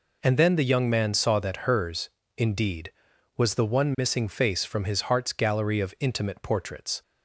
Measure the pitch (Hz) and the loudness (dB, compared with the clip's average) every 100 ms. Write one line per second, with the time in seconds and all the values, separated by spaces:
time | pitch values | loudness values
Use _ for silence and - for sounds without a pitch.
0 | _ _ 135 131 170 175 127 127 123 117 | _ _ 2 4 4 4 2 2 4 2
1 | 107 104 - 104 95 92 - 120 87 85 | 2 0 2 0 0 -4 0 0 0 -6
2 | - _ _ - 113 104 107 85 80 _ | -12 _ _ -2 -2 2 -2 -2 -10 _
3 | _ _ _ - 117 - 110 123 143 131 | _ _ _ 0 0 2 0 2 0 0
4 | 127 - 107 - 120 90 - 107 101 101 | -2 -2 -4 0 0 0 -4 -4 -2 -4
5 | - 127 123 - 110 107 107 107 95 - | 0 -2 -2 -2 0 0 0 0 -2 -2
6 | 139 - 101 92 - 104 - - - - | -4 -2 -4 -6 -2 -2 -2 -12 -10 -10
7 | _ _ | _ _